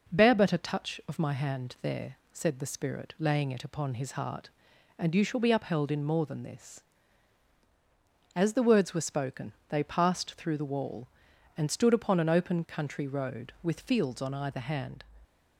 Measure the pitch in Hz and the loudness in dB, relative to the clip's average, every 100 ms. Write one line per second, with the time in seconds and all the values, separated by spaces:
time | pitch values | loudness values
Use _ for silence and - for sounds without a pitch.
0 | _ 175 220 220 196 170 - 190 - - | _ 6 8 8 4 2 -2 -6 -6 -12
1 | - 156 147 135 147 135 127 - 147 131 | -10 -2 -2 0 -2 -4 -8 -6 -6 -4
2 | 120 135 _ - 170 131 139 - 139 131 | -8 -14 _ -2 -2 -2 -8 -6 -6 -6
3 | - - 156 147 139 127 - - 143 120 | -10 -2 0 2 0 -4 -8 -6 -4 -4
4 | 135 - 127 - - _ _ _ _ - | -6 -6 -6 -8 -12 _ _ _ _ -4
5 | 170 180 208 262 233 226 - 160 143 147 | 0 2 2 2 2 2 0 -2 0 -2
6 | 147 160 151 123 120 113 - - _ _ | 0 0 -2 -6 -10 -14 -18 -20 _ _
7 | _ _ _ _ _ _ _ _ _ _ | _ _ _ _ _ _ _ _ _ _
8 | _ _ _ 180 208 220 233 214 180 165 | _ _ _ 2 2 4 6 6 6 -2
9 | - 151 131 - - _ _ 151 147 - | -2 -2 -2 -6 -14 _ _ -2 0 2
10 | 175 175 - - 165 147 143 139 135 107 | 2 2 -8 -8 -4 -4 -2 -4 -6 -8
11 | 123 _ _ _ _ - 151 - 233 226 | -14 _ _ _ _ -4 -2 4 4 4
12 | - 180 160 170 - 175 165 - 147 - | 2 2 4 2 2 -4 -2 -6 -6 -6
13 | 139 139 127 113 117 - 170 156 - 247 | -4 -4 -4 -8 -12 -6 -4 -4 0 0
14 | 143 117 135 139 143 131 120 147 123 - | 0 -2 -6 -4 -4 -6 -4 -4 -4 -12
15 | - - - _ _ | -18 -20 -20 _ _